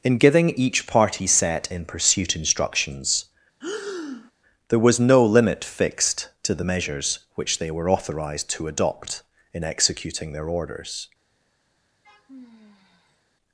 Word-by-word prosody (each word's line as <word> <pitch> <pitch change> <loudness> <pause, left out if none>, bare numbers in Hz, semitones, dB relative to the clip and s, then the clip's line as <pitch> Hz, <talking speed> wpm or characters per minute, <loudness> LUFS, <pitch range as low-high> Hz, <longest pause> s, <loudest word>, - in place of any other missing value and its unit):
In 125 -1 +2
giving 165 +6 +6
each 130 -2 -1
party 105 -4 +2
set 85 -3 +3
in 90 -2 -9
pursuit 90 +3 +2
instructions, 75 -4 0 1.4
there 115 - +2
was 120 +1 +5
no 125 0 +6
limit 110 +1 +3
fixed - - -1 0.2
to - - 0
the 85 - -7
measures 90 -6 -3
which - - -2
they 80 -1 -7
were 85 +3 -5
authorized 75 -5 -3
to 80 - -4
adopt 75 -2 -4 0.3
in - - -7
executing 75 -1 -1
their 75 +2 -9
orders. 85 -2 -7
90 Hz, 115 wpm, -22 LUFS, 80-120 Hz, 1.4 s, giving